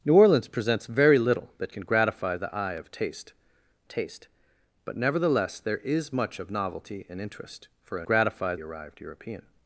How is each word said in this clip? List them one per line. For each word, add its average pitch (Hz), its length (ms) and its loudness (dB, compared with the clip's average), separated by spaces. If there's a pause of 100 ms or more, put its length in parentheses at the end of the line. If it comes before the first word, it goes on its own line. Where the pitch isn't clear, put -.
New 147 120 4
Orleans 190 320 8
presents 113 400 -2
very 139 320 6
little 120 400 0
that - 140 -8
can 101 120 -10
gratify 104 540 0
the 92 180 -8
eye 98 200 -6
of 82 140 -12
taste - 440 -8 (540)
taste, - 420 -8 (560)
but - 120 -8
nevertheless 135 640 0
there 107 180 -4
is 151 340 -4
much 120 280 -4
of 87 100 -10
novelty 98 580 -6
and 90 120 -12
interest - 480 -12 (160)
for 92 160 -8
a 85 80 -10
gratify 101 560 0
arrived 78 400 -14
European. 80 480 -14 (180)